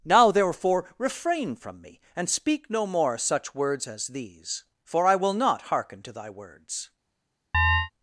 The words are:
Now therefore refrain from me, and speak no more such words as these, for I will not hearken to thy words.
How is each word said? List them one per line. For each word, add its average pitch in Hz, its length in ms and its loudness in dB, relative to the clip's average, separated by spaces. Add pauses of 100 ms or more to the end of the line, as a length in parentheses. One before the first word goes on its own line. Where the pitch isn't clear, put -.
Now 214 260 6
therefore 185 640 0
refrain 262 580 -4
from 90 260 -14
me, - 180 -20 (160)
and 175 140 -4
speak - 400 -2
no 214 180 -2
more 156 300 2
such - 380 -2
words 139 320 -2
as 107 200 -10
these, 104 560 -12 (220)
for 170 220 0
I 190 80 8
will 196 200 0
not 214 280 0
hearken 107 400 -4
to 120 100 -16
thy 107 160 -12
words. 92 640 -16 (1120)